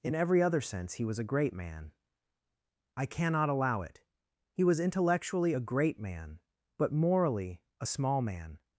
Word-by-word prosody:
"In - - -2
every 175 +2 +4
other 175 -3 +3
sense 90 -6 -7
he 120 - -3
was 110 0 -4
a - - -2
great 140 +4 0
man." 80 -4 -11 1.0
"I 135 +1 -2
cannot 155 0 +1
allow 130 -6 +1
it. 85 - -14 0.5
He 185 - +1
was 175 -2 +5
intellectually 175 -1 +1
a 145 - 0
great 130 +4 0
man, 85 -6 -10 0.4
but - - +1
morally 150 - +1 0.2
a - - -4
small 135 -1 0
man." 85 -9 -7
135 Hz, 165 wpm, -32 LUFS, -, 1.0 s, was